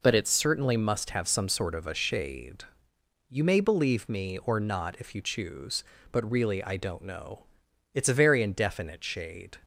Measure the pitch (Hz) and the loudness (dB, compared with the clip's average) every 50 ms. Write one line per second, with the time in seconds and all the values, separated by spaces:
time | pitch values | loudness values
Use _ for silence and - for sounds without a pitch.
0 | - 127 117 107 101 - - - - 151 160 143 139 127 120 113 107 107 104 101 | 6 6 6 6 4 2 0 2 2 2 0 2 2 2 2 2 2 0 0 -2
1 | - - - 95 90 - - - 98 95 - - 98 85 80 80 80 78 80 - | -4 -6 -4 -4 -2 0 0 0 0 -2 -2 -2 -2 -2 -4 -4 -6 -6 -4 -4
2 | - - 120 107 78 69 65 64 62 64 - - - - _ _ _ _ _ _ | -2 -2 -2 -2 -4 -6 -8 -12 -12 -14 -16 -18 -18 -20 _ _ _ _ _ _
3 | _ _ _ _ _ _ 127 139 151 180 190 202 202 220 214 175 147 135 123 107 | _ _ _ _ _ _ -2 0 2 4 4 4 4 4 4 4 4 4 2 0
4 | - - 113 98 95 92 92 - - - 113 107 104 104 101 92 85 87 90 - | 0 -4 -4 -4 -4 -4 -6 -4 -2 0 0 0 0 0 -2 -2 -2 -6 -8 -10
5 | - - - 101 - - - 113 98 87 80 69 69 - - - - - - - | -14 -10 -10 -8 -6 -4 -4 -4 -6 -6 -8 -12 -10 -6 -6 -6 -6 -8 -20 -20
6 | - - - 120 113 107 120 123 120 107 98 95 - - 98 92 - 98 87 - | -20 -2 -2 -2 0 2 0 2 2 2 0 -2 -2 -4 -4 -4 -4 -6 -6 -8
7 | - 95 92 85 - - - - - - _ _ _ _ _ _ _ _ _ 139 | -10 -10 -10 -10 -10 -12 -14 -16 -16 -20 _ _ _ _ _ _ _ _ _ 0
8 | - 135 127 135 151 151 147 123 110 101 98 - 107 101 - - 90 78 78 - | 0 2 6 6 8 8 8 6 4 0 0 0 0 0 0 -4 -8 -8 -10 -10
9 | - - - 92 82 82 82 85 92 95 - - - | -10 -8 -8 -8 -8 -10 -10 -14 -16 -16 -18 -20 -20